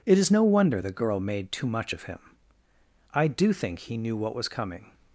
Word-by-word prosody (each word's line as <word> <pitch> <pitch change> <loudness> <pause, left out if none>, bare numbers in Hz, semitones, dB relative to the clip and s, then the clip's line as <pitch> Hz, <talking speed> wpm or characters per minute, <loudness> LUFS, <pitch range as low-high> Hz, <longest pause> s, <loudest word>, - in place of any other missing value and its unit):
It 190 -5 +7
is 195 0 +4
no 215 +1 +7
wonder 205 - +5
the 95 +1 -6
girl 105 0 -1
made 100 0 -5
too - - -4
much 115 -2 -3
of - - -7
him. - - -12 0.9
I 150 +2 +4
do 190 - +2
think 90 - -6
he 115 - -9
knew 115 0 -4
what 110 +1 -4
was 120 - -2
coming. 95 -8 -8
115 Hz, 220 wpm, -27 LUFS, -, 0.9 s, It